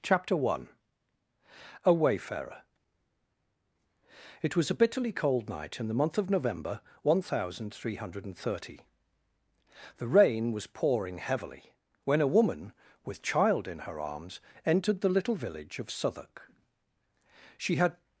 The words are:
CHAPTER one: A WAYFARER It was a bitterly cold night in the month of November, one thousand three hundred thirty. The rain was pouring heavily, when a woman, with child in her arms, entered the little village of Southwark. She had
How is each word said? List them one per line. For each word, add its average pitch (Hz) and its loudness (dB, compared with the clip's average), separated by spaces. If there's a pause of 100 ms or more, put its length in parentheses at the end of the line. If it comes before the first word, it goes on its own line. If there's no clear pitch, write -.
CHAPTER 185 2
one: 92 0 (1120)
A 180 6
WAYFARER 113 0 (1800)
It 151 -2
was 170 2
a 156 0
bitterly 233 2
cold 127 0
night 76 -8
in 113 -2
the 110 -2
month 147 2
of 196 0
November, 113 -2 (220)
one 170 4
thousand 104 -4
three - -6
hundred 95 -8
thirty. 87 -6 (1120)
The 123 -6
rain 120 6
was 107 -6
pouring 101 -2
heavily, 82 -6 (280)
when 143 4
a 143 2
woman, 107 2 (320)
with 101 -8
child 175 2
in 87 -8
her 80 -8
arms, 76 -8 (260)
entered 185 2
the 185 2
little 196 0
village 80 -8
of - -8
Southwark. - -6 (1040)
She - 0
had 170 2 (240)